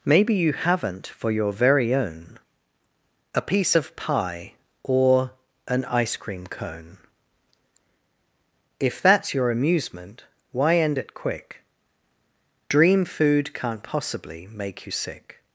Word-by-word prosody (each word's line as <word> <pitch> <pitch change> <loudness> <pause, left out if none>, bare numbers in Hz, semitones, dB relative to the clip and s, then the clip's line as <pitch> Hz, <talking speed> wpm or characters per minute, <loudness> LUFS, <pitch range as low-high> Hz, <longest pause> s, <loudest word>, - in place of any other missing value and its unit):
Maybe 200 +10 +5
you 170 -7 +2
haven't 165 - -1
for 115 - -5
your 110 -2 0
very 125 +2 +4
own 85 -11 -4 1.0
A - - +2
piece 195 -3 +2
of 160 -4 +1
pie 85 -1 -3 0.3
or 130 0 +3 0.4
an 125 +1 0
ice 120 -2 0
cream 90 -4 -9
cone; 80 -1 -10 1.8
If 130 -2 -1
that's 200 +2 +5
your 125 -3 +1
amusement, 120 - -2 0.3
why 150 +7 +3
end 150 -4 +1
it - - -6
quick? - - -7 1.1
Dream 180 +6 +6
food 145 -3 +1
can't 115 -3 -5
possibly 80 -3 -6
make 100 -4 -9
you - - -12
sick. - - -6
130 Hz, 120 wpm, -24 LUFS, 105-155 Hz, 1.8 s, Dream